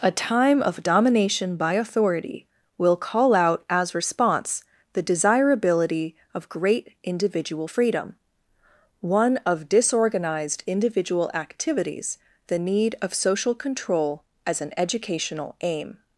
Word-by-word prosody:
A 185 - +5
time 255 +9 +3
of 175 - -2
domination 195 -1 +3
by 160 0 0
authority 210 -5 -1 0.3
will 175 0 +3
call 235 +6 +3
out 170 -2 +3
as 180 0 +1
response 170 0 0 0.3
the 185 - -2
desirability 175 - +2 0.2
of 165 - -9
great 195 +7 -1
individual 175 -4 -3
freedom; 230 +7 -1 0.9
one 220 +7 +2
of 170 -4 -1
disorganized 195 - +2
individual 185 -4 0
activities 165 - -4 0.3
the 175 - -1
need 205 +6 0
of 190 -2 -4
social 200 +5 +1
control 170 - -3 0.2
as 170 -2 -1
an 150 0 -8
educational 175 -5 -3
aim. 165 -3 -5
185 Hz, 115 wpm, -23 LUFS, 165-225 Hz, 0.9 s, A